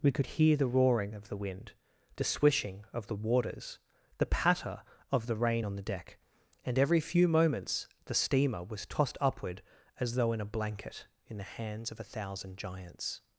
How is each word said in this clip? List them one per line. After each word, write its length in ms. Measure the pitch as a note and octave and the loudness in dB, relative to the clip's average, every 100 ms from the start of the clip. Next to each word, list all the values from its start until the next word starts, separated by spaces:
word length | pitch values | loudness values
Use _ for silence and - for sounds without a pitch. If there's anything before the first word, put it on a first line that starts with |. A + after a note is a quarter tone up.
We 100 | C#3+ | 2
could 140 | C#3 | 2
hear 320 | C3+ - D#3 D3 | -2 4 4 6
the 100 | C3 | 4
roaring 460 | B2+ C3 A#2+ G2+ | 4 4 4 0
of 160 | G#2+ - | -6 -8
the 80 | G2+ | -6
wind, 360 | G2+ F#2 A2 - _ _ _ | -4 -6 -12 -18 _ _ _
the 80 | - | -4
swishing 640 | - - D3 D3 G2 F#2+ - | -4 4 4 4 -4 -10 -8
of 160 | B2 - | -8 -4
the 80 | |
waters, 640 | G#2 A2 B2 G#2+ A#2 - - _ _ _ - | -4 2 2 0 -6 -12 -16 _ _ _ -4
the 80 | |
patter 580 | - - E3+ F3 A2 G2 - - _ | 0 2 2 2 -2 -10 -14 -20 _
of 160 | B2+ A#2 | -2 0
the 80 | |
rain 300 | G#2+ A#2 A#2 | 0 2 2
on 120 | G#2 G2 | -2 -4
the 60 | |
deck, 360 | G2 F#2 - - _ _ _ _ | -4 -6 -8 -20 _ _ _ _
and 140 | - A#2+ | -2 2
every 220 | C#3 E3 | 4 2
few 280 | - F3 F3 | 2 4 6
moments 600 | D#3+ E3 A2 F#2 - - _ - | 6 4 2 -4 -6 -8 _ -4
the 80 | |
steamer 500 | A#2 - C3+ C#3 F#2+ | -4 2 2 2 0
was 220 | F#2+ G#2+ - | -6 -10 -6
tossed 320 | - C#3+ - | 0 0 2
upward 420 | C#3 - F#2+ F2+ _ _ _ - | 0 0 -6 -6 _ _ _ -4
as 140 | B2 | -2
though 180 | B2 A#2 | 2 2
in 80 | A2+ | 0
a 60 | G2+ | -2
blanket 600 | A2 G#2+ G#2 - - - _ _ | -2 -4 -4 -10 -12 -18 _ _
in 120 | G#2+ | -10
the 60 | |
hands 480 | F#2+ - A2+ G#2+ A#2 | -8 -8 -8 -6 -8
of 80 | A2+ | -10
a 40 | |
thousand 540 | A2 A2 G2 F#2+ F#2+ F#2 | -8 -6 -6 -6 -10 -8
giants. 640 | F#2+ F#2 F2+ - - - _ | -8 -8 -10 -10 -10 -10 _